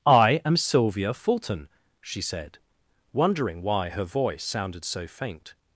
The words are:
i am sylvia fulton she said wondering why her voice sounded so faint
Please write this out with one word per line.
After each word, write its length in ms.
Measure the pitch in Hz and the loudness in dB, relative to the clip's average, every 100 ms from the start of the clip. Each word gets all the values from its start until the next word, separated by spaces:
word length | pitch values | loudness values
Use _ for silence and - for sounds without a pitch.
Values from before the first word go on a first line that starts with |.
i 360 | - 127 110 151 | 8 8 8 4
am 140 | 151 170 | 0 0
sylvia 560 | - 139 113 101 98 | 2 2 2 0 -4
fulton 540 | 123 - 240 - 90 71 _ _ _ | -2 -2 -2 -4 -8 -10 _ _ _
she 200 | - 104 | -12 -8
said 360 | - 85 76 - _ _ _ _ _ | -8 -8 -10 -18 _ _ _ _ _
wondering 480 | 113 175 175 113 85 | 0 0 0 -4 -4
why 280 | 95 101 87 | -2 -2 -2
her 140 | 104 | -6
voice 400 | 90 139 123 82 | -4 -2 -4 -4
sounded 400 | - 113 95 87 | -8 -6 -6 -8
so 220 | - 92 | -8 -8
faint 480 | 87 - 131 78 - - _ | -10 -10 -12 -12 -20 -20 _